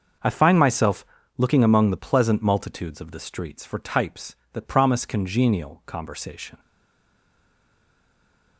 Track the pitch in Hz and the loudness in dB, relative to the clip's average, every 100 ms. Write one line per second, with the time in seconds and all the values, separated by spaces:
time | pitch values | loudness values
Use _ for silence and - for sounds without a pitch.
0 | _ _ 117 - 160 180 139 - 110 95 | _ _ -6 2 4 6 4 2 0 0
1 | _ _ _ - 127 143 113 107 107 95 | _ _ _ -4 2 4 6 4 4 0
2 | - 135 113 107 107 101 - - 85 76 | 0 2 2 2 2 0 -2 -10 -10 -10
3 | 82 80 - - 82 - - 107 - 131 | -14 -14 -12 -10 -10 -12 -12 -12 -4 -2
4 | 92 - - _ _ 113 - 139 135 120 | -2 -8 -18 _ _ -14 -2 2 2 0
5 | - 107 92 107 123 95 71 - - 87 | -4 -4 -2 0 0 0 -4 -16 -12 -10
6 | 80 73 - - - - _ _ _ _ | -10 -12 -12 -14 -18 -20 _ _ _ _
7 | _ _ _ _ _ _ _ _ _ _ | _ _ _ _ _ _ _ _ _ _
8 | _ _ _ _ _ | _ _ _ _ _